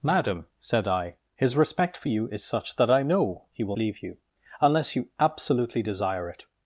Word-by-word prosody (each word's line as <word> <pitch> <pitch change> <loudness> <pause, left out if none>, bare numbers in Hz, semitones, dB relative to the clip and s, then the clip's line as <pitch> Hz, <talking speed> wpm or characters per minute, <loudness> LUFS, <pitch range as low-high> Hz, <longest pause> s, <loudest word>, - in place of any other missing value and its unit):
"Madam" - - +1
(said 110 -3 +1
I), 90 -2 -1 0.2
"his 130 -1 +1
respect 175 +4 +2
for - - -6
you 110 +1 -1
is 105 -1 -2
such 115 +2 -1
that 125 -1 +4
I 130 +2 +6
know 140 - 0
he 115 - -4
will 100 -1 -4
leave 105 -2 -2
you, - - -10 0.4
unless 150 +1 +3
you 125 - -3
absolutely 125 -6 +1
desire 95 -4 -3
it. - - -20
115 Hz, 190 wpm, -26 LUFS, 100-135 Hz, 0.4 s, I